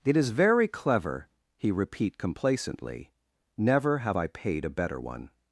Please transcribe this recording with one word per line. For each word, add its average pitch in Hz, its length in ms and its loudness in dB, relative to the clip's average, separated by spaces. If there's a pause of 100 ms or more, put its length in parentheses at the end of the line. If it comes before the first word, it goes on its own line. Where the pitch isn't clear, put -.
"It 143 140 4
is 135 140 2
very 214 360 4
clever," 80 600 -2 (300)
he 107 140 0
repeat 98 460 -2
complacently; 85 920 -4 (460)
"never 139 420 4
have 110 180 -2
I 85 120 0
paid 78 380 -4
a 80 40 -4
better 71 320 -4
one. 60 320 -10 (200)